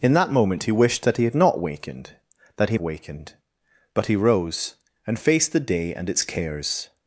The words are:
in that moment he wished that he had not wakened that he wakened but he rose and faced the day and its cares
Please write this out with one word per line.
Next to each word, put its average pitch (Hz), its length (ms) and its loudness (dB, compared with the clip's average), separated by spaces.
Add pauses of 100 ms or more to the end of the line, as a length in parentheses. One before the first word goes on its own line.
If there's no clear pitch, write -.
in 127 120 4
that 175 180 2
moment 101 320 2
he 113 80 -2
wished 117 320 2
that 117 140 2
he 120 80 2
had 120 100 -2
not 170 240 4
wakened 73 560 -8 (420)
that 104 120 2
he 113 100 0
wakened 78 540 -8 (600)
but 107 120 0
he 107 100 2
rose 98 600 0 (320)
and 120 120 -4
faced - 340 2
the 165 60 0
day 85 340 -2
and 90 160 -8
its - 140 -2
cares 76 680 -6 (180)